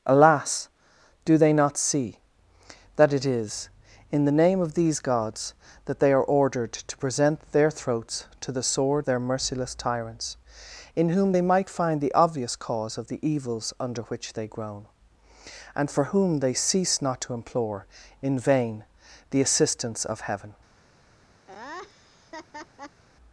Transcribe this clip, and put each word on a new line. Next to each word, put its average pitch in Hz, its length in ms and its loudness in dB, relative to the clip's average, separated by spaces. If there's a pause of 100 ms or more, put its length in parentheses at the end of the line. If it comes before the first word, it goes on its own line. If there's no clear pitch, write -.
Alas! 143 600 6 (580)
do 160 120 6
they 151 160 6
not 143 240 2
see, 131 420 -4 (760)
that 147 180 6
it 135 120 -2
is, 117 440 -4 (400)
in 147 160 2
the 143 60 4
name 175 280 4
of 165 140 -2
these 160 260 0
gods, 113 540 -4 (320)
that 139 140 -6
they 139 120 6
are 135 120 4
ordered 131 500 0
to - 240 -14
present 147 540 0
their 151 180 4
throats 120 560 -6 (140)
to - 120 -10
the 127 120 -4
sword 143 440 0
their 127 160 0
merciless 127 560 -4
tyrants, 117 600 -6 (580)
in 165 140 2
whom 190 240 2
they 180 100 2
might 185 280 2
find 165 300 -2
the 143 140 -2
obvious 160 420 2
cause 113 420 -6
of 117 100 -10
the - 140 -8
evils 131 560 -4
under 120 260 -6
which - 300 -10
they 110 140 -6
groan, 107 400 -12 (880)
and 143 160 -2
for 143 140 0
whom 185 340 0
they 131 140 0
cease - 480 -2
not 131 180 -2
to - 140 -8
implore, 110 520 -4 (360)
in 135 180 -2
vain, 117 460 0 (460)
the 135 100 2
assistance 131 640 0
of - 160 -8
heaven? 104 340 -8 (2750)